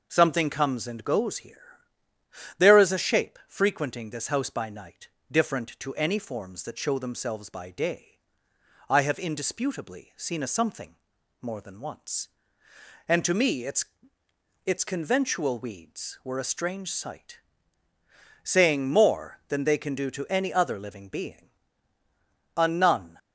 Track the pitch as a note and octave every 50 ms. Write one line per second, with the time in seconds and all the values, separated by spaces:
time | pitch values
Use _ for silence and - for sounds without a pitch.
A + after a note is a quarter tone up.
0 | _ _ - F3 E3+ E3 C#3+ F3 D#3+ D3 - D3 D3+ C#3 C3 A#2 G#2 A#2+ A#2 A#2
1 | - C#3 D3 G3 B3 G#3+ - - - - - - - - - _ _ _ _ _
2 | _ _ _ _ _ _ _ - - - - - F3 G3 G#3 G#3 G3 D#3+ F#3+ F3
3 | - - - G3 - - _ - - _ - - G3 G#3 - - D#3 B2+ - A#2+
4 | A2+ A2 A2 A#2 - - D3+ C#3 C3 - _ B2 A2+ A2 G#2 G#2+ F#2+ E2+ _ _
5 | - _ _ _ _ _ B2+ D#3+ D3+ - C#3 B2+ A#2 - - _ - C3+ C3 -
6 | D3+ E3 G3 G#3+ - - C3+ A2+ F#2+ F#2 F#2 F2 - - A2+ - - D3+ C#3 C3
7 | B2+ B2 A#2+ - - B2 A2 G2+ G#2 - - F#2 F2+ F#2+ F2+ - D3+ F3 D3 -
8 | _ _ _ _ _ _ _ _ _ _ _ _ _ _ _ _ - _ B2+ C#3+
9 | C3+ D3 C#3+ - F#3 E3+ D#3 C#3 C#3 - - - A#3+ C#4 B3 - G#2 - F#2 E2
10 | - _ _ - - - E3+ D#3+ C3+ B2 - - A#3 A3 - - G2 D2+ _ _
11 | _ _ _ _ _ _ _ _ - A#2+ A2 G#2 G2+ G#2 F#2+ G2+ B2+ D3+ B2 _
12 | _ - - - - _ _ _ _ _ _ _ _ _ - - - - - -
13 | _ - E3 E3+ - F3 F3 G3+ C4+ C4 D#3 B2+ A#2 C3+ - - - _ _ _
14 | _ C4+ _ _ _ _ _ _ _ _ _ _ _ F#3+ F3+ - - - F#3 F3
15 | D#3 C#3+ A#3+ C#4 C4+ - - - D#3 C3+ B2 A2+ A#2 A#2+ G2+ F2 D#2+ D#2+ _ -
16 | - - - _ _ B2+ B2+ C3 B2+ - - - E3+ F3+ F#3+ G3 F#3+ F3 - -
17 | - C#3 F2 - _ - - - _ _ _ _ _ _ _ _ _ _ _ _
18 | _ _ _ - - - - _ _ - - F#3 F3+ E3 D3 C#3 C3+ C3 D3 G#3
19 | A3 D#3+ G2+ D#2 D#2 E2 - _ _ _ C#3+ C#3+ C#3 D3+ D3+ D3 - D3+ C#3 C3+
20 | C#3 C3+ C3 C#3 C#3 - - F#3+ F#3+ F#3 - F#3 F3 C3 A2+ G2 G2+ G2+ G#2+ G#2
21 | G2 G2 - E3+ F#3+ A#2 - - _ _ _ _ _ _ _ _ _ _ _ _
22 | _ _ _ _ _ _ _ _ _ _ _ E3+ E3 E3 E3 F3 F#3 F3+ C#3+ G#2+
23 | F#2 E2 E2 - _ _